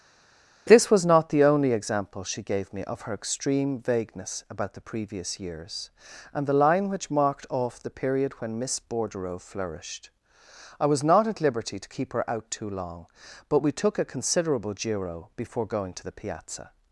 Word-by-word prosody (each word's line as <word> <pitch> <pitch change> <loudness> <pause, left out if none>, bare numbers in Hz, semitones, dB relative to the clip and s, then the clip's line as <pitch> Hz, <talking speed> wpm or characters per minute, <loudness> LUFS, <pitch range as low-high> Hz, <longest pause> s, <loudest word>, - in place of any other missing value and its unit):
This 230 +2 +11
was 200 -5 +6
not 160 -1 +6
the 145 -2 +6
only 145 -3 +6
example 105 -3 -3
she 115 - -4
gave 95 -1 -4
me 95 -2 -7
of - - -9
her - - -4
extreme 140 -2 -1
vagueness 115 -3 -3
about - - -6
the - - -16
previous 105 -5 -7
years 85 -4 -9 0.4
and 145 -1 -2
the 140 0 +3
line 175 +7 +5
which 195 -5 -5
marked 140 -1 +1
off 125 -2 -3
the - - -9
period 135 0 -1
when 115 -1 -7
Miss 130 +2 -1
Bordereau 100 -6 -6
flourished. 95 -7 -9 0.7
I 150 - +2
was 145 -1 +3
not 175 +8 +7
at 215 -6 -4
liberty 115 -9 -1
to - - -14
keep 135 -2 -7
her - - -2
out 110 -1 -5
too 110 - -6
long, 85 -4 -9 0.4
but 150 - +4
we 150 - +1
took 210 +5 0
a - - +2
considerable 130 - 0
GIRO 95 -6 -5
before 120 -1 -4
going 100 -4 -4
to - - -11
the - - -9
Piazza. - - -10
120 Hz, 180 wpm, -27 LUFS, 100-145 Hz, 0.7 s, This